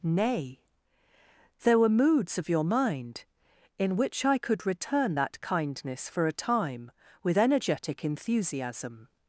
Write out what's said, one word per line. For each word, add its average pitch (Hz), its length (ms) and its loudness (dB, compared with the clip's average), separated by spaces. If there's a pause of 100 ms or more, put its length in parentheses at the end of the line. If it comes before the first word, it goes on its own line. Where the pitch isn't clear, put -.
Nay, 170 600 0 (1000)
there 233 140 6
were 226 120 6
moods 240 500 4
of 170 100 -6
your 160 140 2
mind, 165 640 -2 (520)
in 190 180 0
which 254 300 -2
I 269 140 4
could - 260 -2
return 196 500 0
that - 280 -2
kindness 143 640 -4
for 170 180 0
a 156 60 0
time 139 580 -4 (320)
with 175 140 2
energetic 208 680 2
enthusiasm. 135 1080 -4 (180)